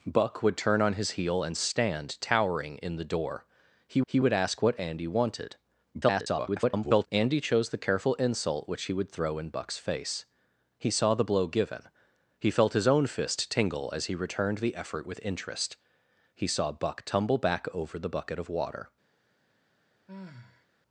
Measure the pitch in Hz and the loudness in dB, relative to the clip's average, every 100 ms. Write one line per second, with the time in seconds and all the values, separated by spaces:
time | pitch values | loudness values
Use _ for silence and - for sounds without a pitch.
0 | - 110 110 - 107 92 110 107 107 98 | 4 2 2 2 0 2 2 4 4 2
1 | 104 - 85 90 82 82 - - 113 76 | -4 -2 0 0 -2 -4 -2 0 0 -2
2 | 71 - - 113 101 82 73 71 90 82 | -8 -12 2 4 4 0 -6 -8 -6 -4
3 | 78 85 73 69 _ _ _ _ _ 135 | -2 -2 -2 -6 _ _ _ _ _ 0
4 | 127 135 127 104 92 - 110 120 87 80 | 2 4 4 4 2 2 2 2 -4 -4
5 | 82 104 120 - - - _ _ _ - | -2 0 0 -2 -12 -14 _ _ _ 0
6 | 123 98 - 80 62 104 120 101 110 110 | 2 2 0 -2 0 2 2 2 4 4
7 | - 104 117 151 - 117 113 110 - 95 | 4 2 2 0 2 2 2 -2 0 2
8 | 135 131 127 117 - 73 - 87 - 95 | 2 2 0 0 -2 -2 -4 -6 -2 -2
9 | 95 - 80 78 80 67 - - - 76 | -2 -2 -2 -2 -6 -8 -8 -8 -4 -4
10 | - - - _ _ _ _ _ 120 - | -4 -8 -10 _ _ _ _ _ -2 2
11 | 110 110 101 101 90 110 98 62 - _ | 2 4 2 2 2 0 0 -4 -14 _
12 | _ _ _ _ 110 110 110 110 104 147 | _ _ _ _ 0 4 4 4 4 4
13 | 135 - 76 - - - 101 76 67 78 | 2 -2 -2 -4 -2 0 2 0 -4 -6
14 | - 90 90 - 101 104 117 - 82 80 | -4 -4 -4 0 0 0 -2 -4 -8 -8
15 | 78 90 101 87 - - - - _ _ | -8 -8 -6 -6 -6 -8 -8 -10 _ _
16 | _ _ _ - 95 - 76 73 82 - | _ _ _ -6 -4 0 -2 -2 -6 -6
17 | - 101 107 131 90 87 - 90 78 85 | -2 0 2 2 2 0 -4 -6 -6 -6
18 | 87 80 - 82 85 85 71 - - _ | -4 -6 -6 -8 -4 -4 -4 -6 -16 _
19 | _ _ _ _ _ _ _ _ _ _ | _ _ _ _ _ _ _ _ _ _
20 | _ 196 180 131 120 _ _ _ _ | _ -16 -16 -16 -20 _ _ _ _